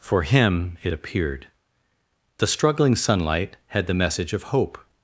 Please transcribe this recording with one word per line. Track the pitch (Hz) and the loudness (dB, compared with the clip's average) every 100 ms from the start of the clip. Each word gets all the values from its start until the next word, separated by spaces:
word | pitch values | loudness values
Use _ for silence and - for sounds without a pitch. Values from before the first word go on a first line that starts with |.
For | - 95 | 2 0
him, | 78 135 110 87 87 85 | 4 4 4 2 -4 -6
it | 92 | -6
appeared, | 80 - 101 78 67 - _ _ _ _ _ _ _ _ - | -6 -6 -4 -4 -6 -14 _ _ _ _ _ _ _ _ -4
the | 120 | -2
struggling | - 151 151 143 113 | 2 0 2 2 2
sunlight | - 101 78 82 95 - _ | 2 0 0 -2 -4 -10 _
had | 104 90 | -4 0
the | |
message | 90 90 - 85 | 0 0 -2 -4
of | 101 | -6
hope. | - 139 98 - _ _ | -2 -2 -2 -6 _ _